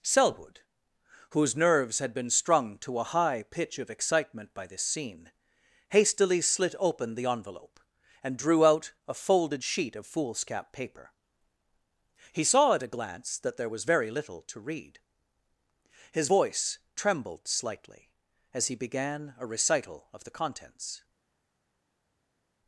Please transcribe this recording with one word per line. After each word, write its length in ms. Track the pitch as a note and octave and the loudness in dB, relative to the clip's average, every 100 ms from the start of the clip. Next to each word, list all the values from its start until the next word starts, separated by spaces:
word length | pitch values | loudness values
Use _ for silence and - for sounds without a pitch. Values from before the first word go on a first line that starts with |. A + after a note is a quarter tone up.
Selwood, 580 | - C4+ A#3 - D#2 - _ _ _ _ _ - - | 4 4 4 2 -16 -20 _ _ _ _ _ -20 -4
whose 240 | D3 D3 | 0 0
nerves 440 | C3 E3+ D#3 B2 - | 2 4 4 2 -4
had 140 | C3 | -4
been 160 | A2+ B2 | -6 0
strung 480 | - - D#3+ A2+ G2+ | -2 4 2 2 -10
to 200 | - A#2+ | -6 -4
a 120 | C3+ | 0
high 320 | E3+ E3 B2 | 0 2 -2
pitch 340 | - E3+ E3 - | -6 -8 -6 -6
of 120 | A2+ | -10
excitement 640 | A2 - D#3+ D3 A2+ G#2 | -6 0 0 0 -14 -14
by 120 | - | -14
this 160 | F#2 F#2+ | -12 -6
scene, 500 | - D#3+ C3+ E2+ - _ _ _ _ _ _ | -4 -4 -6 -12 -20 _ _ _ _ _ _
hastily 520 | G3+ G3+ - G3 F3+ | 4 4 4 2 4
slit 320 | D#3 - F3+ - | 2 2 0 2
open 360 | F3+ - A#2 | 0 0 -6
the 120 | A2+ B2 | -2 -2
envelope, 520 | A#2+ G2+ F2 - _ _ _ _ _ | -2 -6 -14 -18 _ _ _ _ _
and 140 | C3 B2+ | -8 -2
drew 280 | D3 E3 | 4 8
out 280 | D#3 D#3 - _ - | 8 6 -2 _ -10
a 60 | |
folded 500 | - - F#3 D#3+ C#3+ | -8 4 4 4 -2
sheet 320 | - - C3+ | -4 -4 -4
of 120 | G#2+ G#2+ | -6 -6
foolscap 640 | E3 C3+ A2 - A2 - | -4 -4 -4 -6 -8 -8
paper. 400 | - A#2+ - - _ _ _ _ _ _ _ _ _ _ _ - | -10 -10 -12 -20 _ _ _ _ _ _ _ _ _ _ _ -10
He 120 | - | -2
saw 300 | D#3 B3+ C#4+ | 4 6 6
at 100 | E3+ | 4
a 40 | B2+ | 0
glance 500 | B2 G#2+ E2+ - - | -6 -8 -8 -10 -6
that 200 | B2+ - | -6 -4
there 120 | A#2 | -6
was 140 | A2 | -4
very 260 | A2+ E3 A2 | 0 2 2
little 320 | B2+ D3 E2+ | -6 -8 -14
to 160 | - A#2+ | -14 -14
read. 400 | A2+ D#3+ C#2+ - _ _ _ _ _ _ _ _ _ _ - | -10 -10 -12 -20 _ _ _ _ _ _ _ _ _ _ -6
His 180 | D#3+ C#3+ | -4 2
voice 540 | F#3+ B2 - - - _ - | 4 2 -2 -6 -8 _ -4
trembled 520 | G#3 E3+ G2+ E2 - | -2 -2 -6 -12 -6
slightly 640 | - A#2 G2+ - - _ _ _ _ _ | -4 -4 -10 -16 -20 _ _ _ _ _
as 140 | B2+ - | -4 -4
he 80 | A#2+ | -4
began 600 | A#2+ C3 C#3+ D3 D3 B2 | -6 -4 -4 -6 -12 -12
a 80 | B2 | -10
recital 640 | A2 - D#3 G#2 D2+ _ | -2 0 0 -2 -16 _
of 140 | - - | -20 -18
the 60 | |
contents. 720 | - D#3+ - C2 _ - - _ _ _ _ _ _ _ _ _ _ _ _ _ _ _ _ | -6 -6 -6 -18 _ -14 -14 _ _ _ _ _ _ _ _ _ _ _ _ _ _ _ _